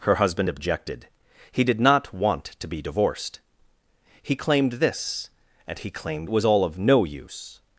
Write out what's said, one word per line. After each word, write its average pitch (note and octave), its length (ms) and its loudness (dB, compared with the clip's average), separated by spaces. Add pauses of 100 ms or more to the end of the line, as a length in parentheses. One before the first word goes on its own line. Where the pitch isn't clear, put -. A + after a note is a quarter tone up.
Her G2 140 4
husband F#2 340 0
objected; D2+ 600 -6 (440)
he B2+ 100 0
did A#2+ 160 2
not C#3 360 4
want F#2 320 0 (140)
to E2+ 80 -10
be D#2 140 -8
divorced. D#2+ 600 -2 (800)
He - 120 -4
claimed C#3 400 0
this, - 560 -4 (380)
and E2 100 -8
he G2+ 120 -8
claimed D#3 400 -8
was A2 160 2
all G#2 180 6
of E2 140 -4
no A2+ 260 4
use. - 560 -12 (180)